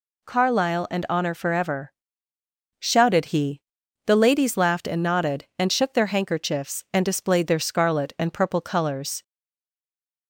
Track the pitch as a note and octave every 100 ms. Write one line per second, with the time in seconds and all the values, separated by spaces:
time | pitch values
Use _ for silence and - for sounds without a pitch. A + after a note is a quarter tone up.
0 | _ _ - B3 B3+ A#3 F3 E3+ F3 F3+
1 | - F3 F3+ E3 F3 E3+ F3 C#3 C#3 _
2 | _ _ _ _ _ _ _ _ - A#3
3 | A#3+ F3+ - D3+ C#3 C#3+ _ _ _ _
4 | - G#3+ A3+ C#4+ C4 - F3 F3 - E3
5 | E3+ F3+ E3 D3+ - - F#3 - C4 -
6 | G#3 G3+ F#3+ D#3+ - D3 C#3 - _ F#3+
7 | F#3 F#3 - F3+ D#3+ D#3+ - - E3+ D#3
8 | C#3 - E3 - F#3+ F3 - F3+ D#3 C3+
9 | C#3+ - _ _ _ _ _ _ _ _
10 | _ _